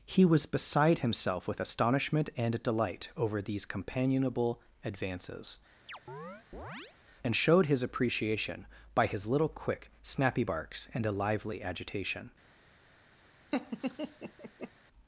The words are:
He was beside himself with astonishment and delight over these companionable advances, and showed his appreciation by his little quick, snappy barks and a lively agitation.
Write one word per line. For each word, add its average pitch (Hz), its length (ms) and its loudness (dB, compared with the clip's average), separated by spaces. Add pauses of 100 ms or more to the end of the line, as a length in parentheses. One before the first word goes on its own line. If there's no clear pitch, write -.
He 185 200 8
was 160 200 6
beside 156 540 4
himself 104 480 0
with 104 120 -2
astonishment 131 760 2
and 117 280 0
delight 110 520 -2
over 107 260 0
these 101 240 -4
companionable 127 960 0 (220)
advances, 95 760 -6 (1600)
and 113 120 -2
showed 170 320 4
his 135 160 2
appreciation 110 840 -2 (280)
by 117 120 6
his 104 200 -2
little 147 220 2
quick, - 420 -6 (120)
snappy - 420 0
barks 82 500 -6
and 117 140 -4
a 107 60 0
lively 104 500 -2
agitation. 98 680 -6 (2750)